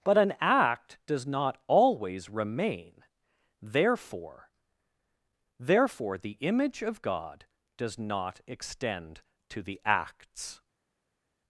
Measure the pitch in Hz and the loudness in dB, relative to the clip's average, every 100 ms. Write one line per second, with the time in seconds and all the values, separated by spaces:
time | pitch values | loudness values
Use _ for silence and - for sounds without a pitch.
0 | - 208 202 - 170 269 135 120 _ - | 6 6 4 2 2 4 4 2 _ -20
1 | - 147 135 139 135 - - 160 262 165 | -4 -4 -2 0 -2 -2 4 6 6 2
2 | 95 95 90 107 107 117 208 95 85 - | -4 -6 -6 -4 -2 -2 -4 -4 -12 -20
3 | _ _ _ _ _ _ 107 127 208 247 | _ _ _ _ _ _ -2 2 2 2
4 | - 92 80 64 - _ _ _ _ _ | -6 -12 -12 -16 -20 _ _ _ _ _
5 | _ _ _ _ _ _ 123 202 269 - | _ _ _ _ _ _ 2 2 2 -2
6 | 107 95 107 104 147 240 285 - 226 214 | -6 -6 -8 -6 -2 0 -2 -4 -8 -6
7 | - 87 80 73 - _ _ - 117 101 | -4 -4 -8 -16 -20 _ _ -8 -8 -6
8 | 107 101 92 - - 127 - - 120 92 | -6 -4 -4 -10 -16 -12 -12 -6 -4 -4
9 | 80 82 _ _ _ 110 95 98 104 101 | -10 -18 _ _ _ -12 -10 -4 2 2
10 | 82 _ - - - - _ _ _ _ | 2 _ -20 -16 -16 -16 _ _ _ _
11 | _ _ _ _ | _ _ _ _